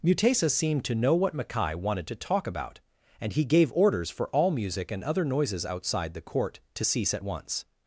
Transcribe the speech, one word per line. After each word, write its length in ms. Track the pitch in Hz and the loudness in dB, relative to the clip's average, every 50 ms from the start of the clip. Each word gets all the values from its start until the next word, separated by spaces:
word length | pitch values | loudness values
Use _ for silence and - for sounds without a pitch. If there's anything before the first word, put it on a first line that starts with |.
| - | 4
Mutesa 460 | 165 180 175 208 240 269 - 175 151 | 4 4 6 4 4 4 4 2 2
seemed 340 | - - 165 156 156 143 - | 2 2 2 2 2 0 0
to 100 | - 117 | 0 0
know 180 | 113 117 131 160 | 2 4 4 4
what 220 | 175 190 185 - | 4 2 0 -2
Mackay 400 | 147 117 - - 120 95 78 80 | -4 -6 -4 -2 -2 -2 0 -2
wanted 320 | 87 90 104 104 95 82 | -2 -2 -2 -2 -2 -4
to 80 | - 117 | -6 -8
talk 320 | - - - 180 202 - | -10 -4 -2 -2 0 0
about, 320 | 117 87 80 65 55 - - _ _ _ _ _ _ _ - | -2 -6 -6 -6 -8 -10 -20 _ _ _ _ _ _ _ -8
and 140 | - 110 95 | -8 -4 -2
he 120 | 147 151 | -2 0
gave 260 | 117 156 170 165 123 - | 4 6 6 6 6 4
orders 360 | 170 196 208 120 90 85 - | 4 4 4 4 2 -2 -4
for 200 | - - - - | -4 -4 -4 0
all 200 | - 139 165 190 | 2 2 2 2
music 400 | 165 123 104 95 87 98 90 - | 0 0 -2 -2 -4 -4 -4 -4
and 140 | 107 95 - | -6 -6 -4
other 200 | 135 160 190 170 | -2 -2 0 0
noises 400 | 143 131 143 151 107 98 85 92 | 0 0 0 0 0 -2 -4 -4
outside 520 | - 92 92 - - - 95 85 82 82 | -4 -6 -4 -4 -2 -2 -2 -2 -4 -6
the 60 | 85 | -10
court 380 | - - - 139 110 - - - _ _ _ | -12 -4 -2 -2 -2 -2 -4 -12 _ _ _
to 120 | - 113 | -4 -2
cease 300 | - - 127 101 - - | -2 0 0 0 0 -2
at 100 | 87 | -4
once. 440 | - 101 90 73 - - - - - _ _ _ _ | -4 -6 -6 -6 -6 -8 -8 -8 -8 _ _ _ _